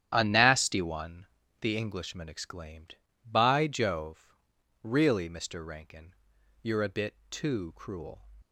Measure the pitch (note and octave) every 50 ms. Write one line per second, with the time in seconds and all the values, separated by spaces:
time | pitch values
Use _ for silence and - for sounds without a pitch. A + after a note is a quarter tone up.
0 | _ _ - A#2 A2+ G#2 G#2 A2 A#2+ B2+ C3 - - - - G2 F2 E2 D#2+ D#2
1 | D#2 E2 E2+ F2 G2 _ _ _ _ _ _ _ - A2+ G#2+ A2 A2+ G#2 F#2 F2+
2 | E2 - - F2+ E2 D#2+ D#2 - - _ - F2 D#2+ D#2 D#2+ D#2+ E2 - - _
3 | _ _ _ _ _ A#2 G#2+ A2+ A#2 B2+ C3+ D3 D#3+ D#3 C3+ - A#2 G2+ F2 D#2+
4 | D#2 D#2 D#2+ _ _ _ _ _ _ _ _ _ _ _ _ _ - A2 A#2+ C#3+
5 | D#3 D3+ A#2 F#2+ E2+ E2 E2+ D#2+ - - - F2 D#2+ E2 D#2+ D#2 D#2 _ - D#2+
6 | D#2+ E2+ _ _ _ _ _ _ _ _ _ _ - A2+ A2 G#2+ G#2 G2+ - G#2+
7 | G#2 G#2+ _ _ _ _ - - - D3+ C3 G#2 F2+ E2 - - - - F#2+ F2
8 | D2+ - - - - - - - - _